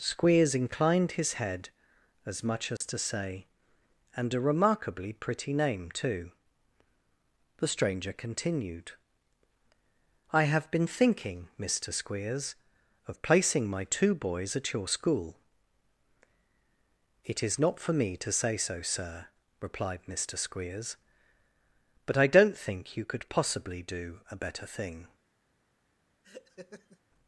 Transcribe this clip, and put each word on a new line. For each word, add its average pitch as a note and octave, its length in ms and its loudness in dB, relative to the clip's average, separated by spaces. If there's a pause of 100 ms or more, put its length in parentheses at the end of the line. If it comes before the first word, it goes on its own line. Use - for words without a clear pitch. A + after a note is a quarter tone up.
Squeers E3 520 6
inclined D#3+ 560 4
his - 220 -2
head F#2 360 -4 (560)
as - 180 -6
much A2+ 280 -2
as - 160 -4
to B2 100 -6
say, G2 480 -4 (720)
'And A#2+ 180 0
a B2+ 60 2
remarkably D3 760 2
pretty - 400 -4
name, A2+ 380 0
too.' F2+ 400 -4 (1300)
The D#3+ 100 0
stranger F#2+ 440 0
continued. A2+ 840 -4 (1400)
'I D#3 140 6
have D3+ 260 2
been E3 160 2
thinking, G2 680 2
Mister - 360 -4
Squeers, G#2+ 640 -4 (500)
of - 160 -10
placing D#3+ 460 4
my G2 160 -2
two G3 320 2
boys F#2+ 400 -4
at C3+ 180 -4
your G2 160 -4
school.' F#2+ 500 0 (1900)
'It - 180 -2
is A2 160 0
not D#3+ 220 2
for - 100 -2
me A#2 280 2
to - 120 -6
say A2 260 0
so, F2 240 -4
sir,' E2+ 460 -6 (320)
replied F#2 480 -6
Mister - 300 -6
Squeers, F#2+ 580 -6 (1120)
'but A#2 100 0
I C#3+ 100 6
don't F#3+ 300 8
think - 380 -8
you A2 100 -4
could - 240 -8
possibly F2+ 540 -2
do F2 480 -8
a G2+ 60 -10
better F#2 280 -8
thing. F2 440 -10 (2250)